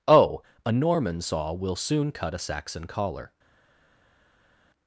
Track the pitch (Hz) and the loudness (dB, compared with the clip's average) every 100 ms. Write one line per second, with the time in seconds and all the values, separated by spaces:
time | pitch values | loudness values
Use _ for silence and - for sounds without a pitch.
0 | - 151 85 78 - _ 117 117 160 170 | 8 8 8 0 -14 _ -2 0 2 0
1 | 101 85 - 82 78 87 95 90 - 151 | -2 -4 -4 -4 -4 -4 -4 -4 -2 -2
2 | 147 - 82 85 - 73 - - 85 - | -2 -4 -6 -6 -8 -8 -8 -12 -8 -4
3 | 101 69 - _ _ _ _ _ _ _ | -4 -6 -12 _ _ _ _ _ _ _
4 | _ _ _ _ _ _ _ _ | _ _ _ _ _ _ _ _